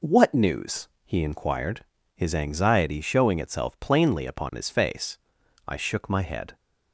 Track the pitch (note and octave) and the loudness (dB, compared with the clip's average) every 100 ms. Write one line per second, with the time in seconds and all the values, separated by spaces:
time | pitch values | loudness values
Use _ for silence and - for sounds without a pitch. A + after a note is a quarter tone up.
0 | D3+ A3 A#3 C3+ G2 B1 G1+ - - _ | 6 6 6 6 2 2 -6 -10 -12 _
1 | _ F#2 D2+ D2 D2+ C2 D2 - - _ | _ 0 0 -2 -4 -2 -4 -6 -12 _
2 | _ _ E2+ E2 D2 D2+ G2+ A2+ D#2 D2+ | _ _ -2 -2 -2 0 2 4 2 -4
3 | - C3 A#2+ F2 - - A#1+ _ - C#3+ | -2 2 2 2 -4 -6 -6 _ 0 2
4 | E3 E2 C2 - C2+ - - - F2+ - | 4 2 -4 -6 -8 -8 -4 -2 -2 -2
5 | - - _ _ _ _ - C#2+ - G#2+ | -12 -12 _ _ _ _ -10 -8 -4 -6
6 | - F#2+ F#2 A#1+ G1+ - _ _ _ | -2 -2 -2 -6 -10 -16 _ _ _